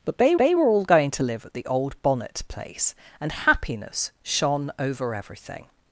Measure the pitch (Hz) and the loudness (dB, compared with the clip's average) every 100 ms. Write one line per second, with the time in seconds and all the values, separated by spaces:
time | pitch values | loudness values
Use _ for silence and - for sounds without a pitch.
0 | - - 262 349 269 349 285 208 190 170 | -8 2 4 6 4 4 4 4 6 4
1 | 143 - 127 113 - 123 - 131 135 - | 4 -2 -2 -4 -8 -12 -4 -2 -4 -2
2 | 143 131 - - - 104 - - - - | 0 0 -4 -12 -12 -12 -12 -6 -8 -8
3 | - - 156 - - - - 113 101 - | -20 -10 -8 -2 0 0 -2 -8 -8 -8
4 | - _ - - 147 143 143 - 135 131 | -10 _ -6 -2 0 0 -4 -6 -6 -4
5 | 127 107 - - - - - _ _ | -6 -6 -10 -18 -14 -16 -16 _ _